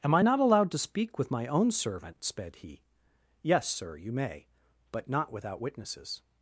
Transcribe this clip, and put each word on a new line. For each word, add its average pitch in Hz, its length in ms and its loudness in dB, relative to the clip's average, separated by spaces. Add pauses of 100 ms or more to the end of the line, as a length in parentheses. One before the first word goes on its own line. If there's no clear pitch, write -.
"Am 147 120 4
I 180 80 8
not 254 180 6
allowed 208 320 6
to 151 60 -4
speak - 400 -4
with 131 140 -2
my 117 160 -2
own 190 240 2
servant?" 90 520 -6
sped - 340 -8
he. 73 240 -16 (600)
"Yes, 160 260 2
sir, 82 300 -8
you 98 140 -10
may; 117 360 -4 (440)
but 113 180 -6
not 147 220 -2
without 101 300 -8
witnesses." - 640 -10 (200)